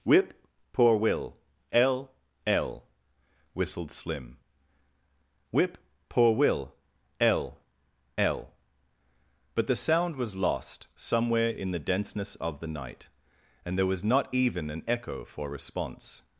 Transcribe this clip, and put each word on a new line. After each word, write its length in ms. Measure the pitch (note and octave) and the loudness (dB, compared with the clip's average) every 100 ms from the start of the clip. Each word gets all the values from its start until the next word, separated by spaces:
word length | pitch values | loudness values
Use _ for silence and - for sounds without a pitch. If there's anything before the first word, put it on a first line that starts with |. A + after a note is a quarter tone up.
"Whip 300 | - D#3+ F#3+ - _ _ _ | 6 4 4 -12 _ _ _
poor 240 | - A#2+ A2 | 4 4 6
will 400 | A2 E2 B1+ - _ _ _ | 2 0 -4 -12 _ _ _
l 400 | A#2+ C3 C3 C#3 _ _ _ - | 2 4 0 -6 _ _ _ 0
l," 360 | F#2+ C#2+ A1+ _ _ _ _ _ _ _ | 0 0 -8 _ _ _ _ _ _ _
whistled 380 | - F2+ - E2+ | -4 -2 -2 -8
Slim. 480 | - E2 D2 A#1+ C2 _ _ _ _ _ _ _ _ _ _ _ | -8 -6 -8 -8 -20 _ _ _ _ _ _ _ _ _ _ _
"Whip 260 | B2 F3+ - _ _ _ | 0 0 -4 _ _ _
poor 260 | - A#2 | 4 4
will 400 | A2 C#3 D#2+ C2+ _ _ _ _ _ | 6 2 2 -4 _ _ _ _ _
l 380 | A#2 F2 C#2 - _ _ _ _ _ - | 2 2 -2 -10 _ _ _ _ _ -2
l." 360 | F#2+ C2+ A1 _ _ _ _ _ _ _ _ _ _ - | 0 -2 -8 _ _ _ _ _ _ _ _ _ _ -4
But 120 | A2 | 0
the 80 | A#2+ | 0
sound 400 | - E3 F3 C#3 | 2 0 0 -4
was 200 | A#2 G2 | -4 0
lost 520 | F2+ C2+ - - - - | 0 0 -6 -16 -18 -8
somewhere 540 | - A#2 A#2 A#2 A#2 | -2 0 2 2 0
in 220 | - F#2 | -2 -4
the 80 | F2 | -4
denseness 560 | E2+ F#2+ G#2 G#2 G2 - | -2 -2 -2 -6 -6 -4
of 240 | E2 D2+ | -6 -4
the 80 | D#2+ | -8
night, 400 | D#2 B1+ G#1 - _ _ _ _ _ F2 | -6 -8 -12 -20 _ _ _ _ _ -4
and 100 | F#2 | 0
there 120 | F#2+ | 2
was 160 | F#2 | 2
not 260 | G#2 B2+ - | 2 0 0
even 380 | B2+ B2+ F2 D2+ | 0 0 -2 -4
an 140 | D#2 F#2+ | -6 -4
echo 380 | A#2+ - C2+ | -4 -4 -8
for 240 | A#1+ - D2 | -8 -8 -6
response. 760 | C#2+ - F2+ D2+ A#1 - - _ | -6 -6 -6 -6 -8 -14 -14 _